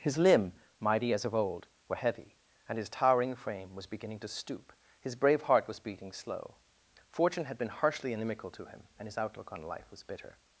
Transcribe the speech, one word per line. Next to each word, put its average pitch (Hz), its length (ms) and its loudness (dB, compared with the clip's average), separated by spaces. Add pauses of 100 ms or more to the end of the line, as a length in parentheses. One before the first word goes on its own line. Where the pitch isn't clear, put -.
His 143 160 0
limb, 151 360 6 (260)
mighty 110 340 2
as 104 120 -2
of 110 100 -2
old, 95 320 0 (200)
were - 80 -2
heavy, - 400 -2 (320)
and 113 80 -6
his 110 140 -4
towering 131 460 4
frame 95 400 -10
was 95 100 -10
beginning 110 360 -10
to 113 60 -8
stoop. - 460 -10 (260)
His 123 160 -8
brave 143 280 4
heart 120 240 6
was 107 120 -8
beating 98 320 -10
slow. - 440 -10 (560)
Fortune 175 340 0
had 127 140 -8
been 120 80 -2
harshly 139 440 0
inimical 110 380 -4
to - 160 -14
him - 160 -18 (160)
and 110 100 -10
his 107 120 -6
outlook 107 320 -6
on 95 100 -10
life 80 300 -12
was - 100 -20
bitter. - 380 -14 (200)